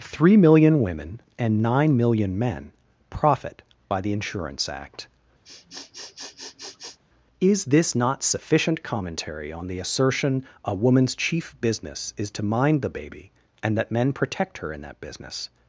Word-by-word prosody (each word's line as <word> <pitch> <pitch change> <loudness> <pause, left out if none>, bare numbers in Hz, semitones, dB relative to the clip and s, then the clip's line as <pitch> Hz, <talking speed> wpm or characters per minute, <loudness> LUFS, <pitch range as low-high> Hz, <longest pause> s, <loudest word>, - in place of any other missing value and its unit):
Three 175 +7 +4
million 155 -5 +8
women 85 +6 -6 0.2
and 110 -3 0
nine 135 +6 +3
million 110 -6 +1
men 120 +1 -4 0.4
profit - - 0 0.3
by 100 -2 -2
the 105 +1 -4
Insurance 105 0 -5
Act. - - -12 2.3
Is 195 +1 +3
this 150 +2 +3
not 120 +3 -1
sufficient 160 +1 +1
commentary 80 -7 -7
on 85 +3 -11
the 95 0 -8
assertion 130 +6 0 0.2
a 100 - -4
woman's 125 +4 +3
chief 165 -4 -3
business 115 -2 -4
is 105 -2 -6
to 105 - -8
mind 130 +8 +1
the - - -3
baby - - -14 0.3
and 105 0 -1
that 115 - -3
men 120 +5 0
protect 140 +8 -4
her 80 - -8
in 75 -1 -13
that 75 - -17
business? - - -11
120 Hz, 140 wpm, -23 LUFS, 100-145 Hz, 2.3 s, million